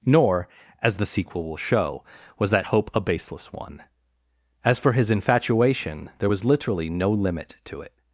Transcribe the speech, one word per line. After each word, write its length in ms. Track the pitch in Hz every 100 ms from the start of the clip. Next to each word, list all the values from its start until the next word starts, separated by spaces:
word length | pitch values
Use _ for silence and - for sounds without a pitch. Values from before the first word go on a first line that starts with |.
Nor, 420 | - 156 120 90 90 - - _
as 160 | 113 95
the 100 | 104
sequel 420 | - 87 90 80
will 100 | 78
show, 460 | - 113 78 69 _ - - _
was 120 | 104
that 180 | 101 -
hope 240 | 107 107
a 60 | 110
baseless 520 | 95 85 - - -
one. 320 | - - - - _ _ _ _ _ _ _
As 160 | 123 123
for 120 | 143
his 180 | 120 110
infatuation 1000 | 107 - 123 - 113 123 131 - 76 76 _
there 100 | 101
was 180 | 101
literally 440 | 117 143 - 92 82
no 220 | 85 95
limit 460 | 107 95 80 - -
to 160 | - 76
it. 120 | - _ _